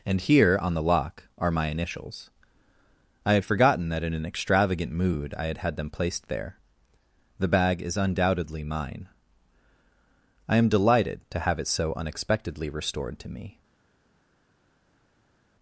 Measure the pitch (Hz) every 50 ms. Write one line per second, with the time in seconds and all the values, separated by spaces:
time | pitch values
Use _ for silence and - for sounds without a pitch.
0 | _ 101 95 92 - - 147 143 107 90 92 98 87 90 85 80 78 82 87 80
1 | 69 80 _ - _ _ _ - - 87 85 80 78 76 76 82 85 - - -
2 | - - - - - _ _ _ _ _ _ _ _ _ _ _ _ _ _ _
3 | _ _ _ _ _ 104 104 101 95 - 110 98 123 139 123 80 85 82 82 80
4 | 82 82 82 80 78 82 - - - - 95 95 104 95 92 82 85 - 76 85
5 | 92 92 82 71 73 73 - - 78 80 80 - - 87 78 78 76 76 - -
6 | 90 87 - - _ - - 50 50 - - _ _ _ _ _ _ _ _ _
7 | _ _ _ _ _ _ _ - 95 87 87 92 90 92 90 85 - 87 - 101
8 | 98 95 90 92 90 95 95 87 82 76 80 78 76 76 76 78 73 67 - -
9 | 92 - _ _ _ _ _ _ _ _ _ _ _ _ _ _ _ _ _ _
10 | _ _ _ _ _ _ _ _ _ - 107 113 117 110 107 101 98 113 120 120
11 | 95 - - - _ _ - 85 - 90 85 73 73 - - - 85 78 67 -
12 | 82 78 - - - - 107 107 _ - 78 82 78 73 69 76 - - - 76
13 | 67 62 76 - - - - - - 98 _ _ _ _ _ _ _ _ _ _
14 | _ _ _ _ _ _ _ _ _ _ _ _ _ _ _ _ _ _ _ _
15 | _ _ _ _ _ _ _ _ _ _ _ _